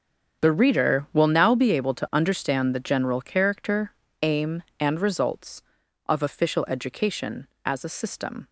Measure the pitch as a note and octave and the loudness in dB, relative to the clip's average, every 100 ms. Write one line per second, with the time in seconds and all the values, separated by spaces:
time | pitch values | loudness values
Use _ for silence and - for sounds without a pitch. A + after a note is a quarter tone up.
0 | _ _ _ _ D#3+ D#3+ A#3 C3+ C3 C3+ | _ _ _ _ 2 4 4 4 2 0
1 | C#3+ D3+ D3+ D#3+ F#3+ A#3+ B3 D3 C3 B2+ | 0 2 4 6 4 4 2 2 0 -4
2 | - D3+ E3 F#3 - C3+ C3 B2+ - C3+ | -2 0 0 -2 -2 0 0 -2 -2 0
3 | B2+ B2 - F#3 G3 G3+ - G#3 G#3 _ | 0 -2 -2 0 0 -2 -4 -4 -4 _
4 | _ _ D#3 D3+ D3+ E3+ - _ D3 D#3 | _ _ -2 0 -2 -6 -10 _ -2 0
5 | G3+ F3 B2+ - - - _ _ _ _ | -2 0 -2 -2 -14 -20 _ _ _ _
6 | - D3+ C#3+ - E3 - - C3 C3 - | -4 -2 -2 -2 -2 -2 -4 -6 -6 -4
7 | G#3+ - A2 A2 C#3 _ - C#3 E3 - | -4 -4 -8 -10 -14 _ -6 -6 -8 -10
8 | A3 - - - C#3 | -10 -8 -10 -10 -14